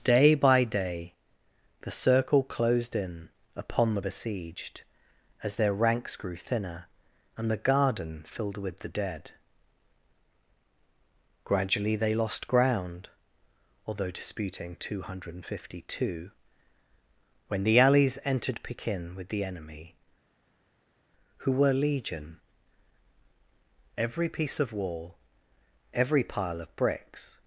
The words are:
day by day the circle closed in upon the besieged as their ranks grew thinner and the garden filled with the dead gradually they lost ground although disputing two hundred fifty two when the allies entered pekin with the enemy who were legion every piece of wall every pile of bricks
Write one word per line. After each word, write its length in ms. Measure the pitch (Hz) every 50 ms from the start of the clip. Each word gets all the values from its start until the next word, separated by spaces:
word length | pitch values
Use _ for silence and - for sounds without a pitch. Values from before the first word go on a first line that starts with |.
| -
day 300 | - 120 123 143 151 156
by 300 | 139 143 135 131 127 127
day 500 | 113 - 101 95 90 87 85 85 87 _ _ _ _ _ _ _ _ _ _ _ _ _ _
the 100 | - -
circle 500 | - - - 135 127 131 127 - - 139
closed 540 | 135 - - - 120 117 123 120 117 - -
in 340 | 107 95 90 85 82 85 - _ _ _ _ _
upon 380 | - - - - - 120 113 107
the 80 | 101
besieged 840 | 92 95 - - - 120 107 92 85 85 80 - - - _ - - _ _ _ _ _ _ _ _ _ _ _ -
as 120 | 107 -
their 180 | - 110 104 98
ranks 420 | 101 113 113 117 120 123 - -
grew 220 | - - 92 87 -
thinner 500 | - - 123 113 98 90 82 85 87 _ _ _ _ _ _ _ _ _ _
and 140 | - 113 110
the 80 | 110 107
garden 680 | - - 135 139 143 135 117 95 87 80 80 78 80
filled 300 | - - - 110 101 95
with 240 | 104 98 95 87 -
the 80 | - 87
dead 440 | - 107 101 95 82 80 - - - _ _ _ _ _ _ _ _ _ _ _ _ _ _ _ _ _ _ _ _ _ _ _ _ _ _ _ _ _ _ _ _ _ _ _ _ _ _ _ _ _ _
gradually 520 | - 101 95 98 95 - 107 104 107 110
they 180 | 104 113 107 110
lost 340 | 113 113 107 - - - -
ground 600 | 131 123 127 131 120 101 90 90 87 87 92 - _ _ _ _ _ _ _ _ _ _ _ _ _ _ _
although 240 | - 104 101 98 90
disputing 680 | 87 - - - - - 104 95 - - 90 87 85
two 260 | - - - 110 95
hundred 420 | 85 - 95 95 - 87 82 90
fifty 540 | 87 - 107 92 - - - 87 - - -
two 340 | - 139 107 87 82 85 95 _ _ _ _ _ _ _ _ _ _ _ _ _ _ _ _ _ _ _ _ _ _ _ _
when 160 | 101 98 98
the 160 | 110 110 120
allies 380 | 127 135 143 143 143 131 - -
entered 380 | - 139 131 127 - - 117 -
pekin 540 | - - 120 - - 117 101 90 85 87 90
with 100 | 95 90
the 160 | - 110 101
enemy 540 | 98 95 92 85 78 76 78 76 78 - _ _ _ _ _ _ _ _ _ _ _ _ _ _ _ _ _ _ _ _ _ _ _ _ _ _ _ _ _
who 140 | _ - 135
were 220 | 131 131 143 139 131
legion 640 | 135 143 151 147 135 - - 87 78 73 78 82 - _ _ _ _ _ _ _ _ _ _ _ _ _ _ _ _ _ _ _ _ _ _ _ _ _ _ _ _ _ _ _
every 320 | - 117 120 - 165 170 165
piece 300 | - - 156 147 - -
of 140 | 143 120 107
wall 440 | 104 98 90 85 82 82 87 - _ _ _ _ _ _ _ _ _ _ _ _ _ _ _
every 320 | - 120 127 131 151 143 117
pile 380 | - - 107 95 90 85 85
of 140 | 82 - _
bricks 640 | - 127 113 82 - - _ - - - - - _ _